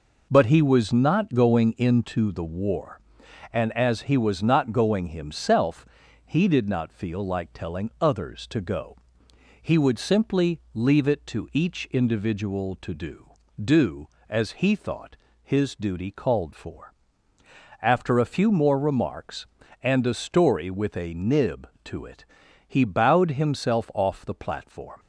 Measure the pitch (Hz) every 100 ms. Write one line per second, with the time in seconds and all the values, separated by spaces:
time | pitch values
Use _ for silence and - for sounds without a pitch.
0 | _ _ _ 135 117 160 143 127 107 120
1 | 135 202 208 123 120 117 113 113 123 120
2 | - 113 107 90 82 85 101 82 - -
3 | _ _ - - - 117 113 113 123 113
4 | - 135 110 92 107 139 127 110 110 101
5 | 87 82 76 - - 214 85 - - _
6 | - _ _ 151 202 143 101 92 80 _
7 | 90 87 98 90 85 - 85 90 107 _
8 | 160 110 71 71 - 113 87 90 - -
9 | _ _ _ _ _ _ - 165 139 117
10 | - 202 220 185 175 165 _ 107 120 147
11 | 139 147 - 113 - 139 175 - - 135
12 | 123 113 107 104 104 98 95 92 - 78
13 | 80 - - _ _ - 104 160 113 71
14 | 95 _ _ 110 110 - 190 214 - 76
15 | - - _ _ - 139 139 - 104 90
16 | 92 - 135 113 80 - - - - _
17 | _ _ _ _ _ - - - 113 123
18 | - 120 113 - 214 190 147 139 147 131
19 | 80 69 - - - _ - - 127 131
20 | 120 117 - 175 165 92 90 95 104 -
21 | 85 85 101 147 110 64 - _ - 78
22 | 60 - - _ _ _ _ 135 117 98
23 | 120 175 180 131 151 139 - 113 - 107
24 | 95 - - 101 - 71 - - - -